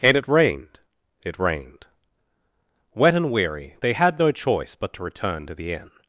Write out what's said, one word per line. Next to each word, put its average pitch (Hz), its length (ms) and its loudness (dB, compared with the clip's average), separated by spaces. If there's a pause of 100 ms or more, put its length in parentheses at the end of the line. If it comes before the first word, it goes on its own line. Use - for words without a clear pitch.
And 131 160 6
it 139 100 -2
rained, 135 520 0 (440)
it 90 140 -8
rained. 78 480 -4 (1080)
Wet 151 180 6
and 170 180 -2
weary, 78 520 -4
they 120 100 0
had 170 260 2
no 160 140 2
choice 95 420 -2
but - 200 -8
to 92 100 -12
return 87 420 -6
to 80 80 -12
the 82 200 -8
inn. - 160 -12 (200)